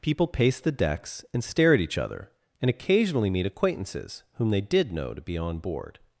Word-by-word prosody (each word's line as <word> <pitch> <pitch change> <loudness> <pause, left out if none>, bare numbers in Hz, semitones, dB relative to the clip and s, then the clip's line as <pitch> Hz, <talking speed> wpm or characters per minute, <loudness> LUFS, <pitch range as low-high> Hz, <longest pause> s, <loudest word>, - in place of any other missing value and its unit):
People 155 +2 +1
pace 130 -4 +2
the 160 - 0
decks 85 - -3
and 120 0 -1
stare 160 +6 +5
at 140 - +6
each 80 - -2
other, - - -6 0.3
and 125 - +3
occasionally 170 - +2
meet 90 0 0
acquaintances 100 - -3
whom 115 - -1
they 100 -2 +2
did 185 - +2
know 70 -7 -5
to - - -13
be 85 - -6
on 85 0 -4
board. - - -8
120 Hz, 205 wpm, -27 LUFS, -, 0.3 s, at